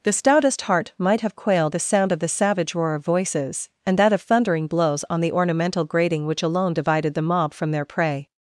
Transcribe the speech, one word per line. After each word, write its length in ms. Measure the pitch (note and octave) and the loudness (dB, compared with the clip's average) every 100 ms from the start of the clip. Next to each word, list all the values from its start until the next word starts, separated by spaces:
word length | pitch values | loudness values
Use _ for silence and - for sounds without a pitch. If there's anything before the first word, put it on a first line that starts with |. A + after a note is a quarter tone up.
The 100 | G#3 | -2
stoutest 480 | G3+ C4 D4 C#4 - | 2 4 4 4 -2
heart 320 | - F3+ - - | 0 -2 -2 -4
might 240 | F#3 A3 | 0 0
have 140 | G#3+ | -2
quailed 400 | - - F3+ D#3 | -4 0 2 2
the 80 | E3+ | -2
sound 320 | - G3+ F#3+ | 0 0 2
of 80 | F3 | 0
the 80 | E3 | -2
savage 480 | - G3+ F#3+ E3 | 0 0 0 -2
roar 200 | F3 E3 | -2 -2
of 100 | D3+ | -2
voices, 640 | D#3+ F3 F#3 D#3 C#3 - - _ | -2 -2 0 -4 -4 -8 -12 _
and 120 | - F#3 | -2 2
that 140 | G#3+ | 4
of 100 | G3+ | 2
thundering 460 | - A#3 A3 E3 D#3 | 2 2 2 0 -2
blows 380 | E3+ E3 C#3+ - | 0 0 0 -4
on 120 | E3 | -2
the 100 | E3 | 0
ornamental 540 | F3 F3 E3 F3 F3+ | 0 0 0 -2 -2
grating 420 | D#3 E3+ E3+ D#3 D3+ | -2 0 0 0 -2
which 160 | D#3 | -2
alone 300 | E3 F3 F#3 | -2 0 0
divided 420 | E3 D3+ D#3 D#3 | -2 0 0 0
the 60 | D#3 | -2
mob 320 | D#3+ F3 D3+ | 0 0 -2
from 180 | - D#3 | -4 -4
their 140 | D3+ | -4
prey. 440 | D3 - E3 C#3 C#3+ _ | -4 -2 -2 -2 -10 _